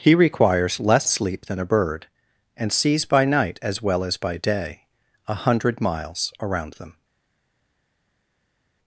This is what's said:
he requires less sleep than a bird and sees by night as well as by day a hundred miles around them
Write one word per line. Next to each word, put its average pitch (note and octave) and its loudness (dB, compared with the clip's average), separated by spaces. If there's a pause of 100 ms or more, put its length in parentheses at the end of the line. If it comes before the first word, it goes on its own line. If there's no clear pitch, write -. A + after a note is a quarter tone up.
he D#3 8
requires G2 2
less A2 4
sleep F#2+ -4
than F#2 -8
a F#2 -4
bird F2+ 0 (480)
and G#2+ -4
sees D3+ 0
by C3+ 2
night C3+ 0
as G2+ -6
well F#2 0
as F2+ -6
by F2 -6
day F2+ -4 (420)
a G#2+ -4
hundred A#2 0
miles E2 -4 (100)
around F2+ -6
them D#2+ -18 (1900)